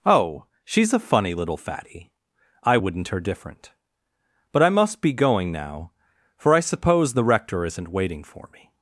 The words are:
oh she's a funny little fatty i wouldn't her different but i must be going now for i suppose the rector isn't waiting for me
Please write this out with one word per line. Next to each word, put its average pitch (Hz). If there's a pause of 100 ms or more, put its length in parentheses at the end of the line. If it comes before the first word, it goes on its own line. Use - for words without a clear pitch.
oh 92 (200)
she's 220
a 262
funny 101
little 82
fatty - (520)
i 120
wouldn't 90
her 95
different 87 (800)
but 147
i 180
must 214
be 147
going 113
now 76 (460)
for 151
i 170
suppose 170
the 123
rector 104
isn't 85
waiting 87
for -
me -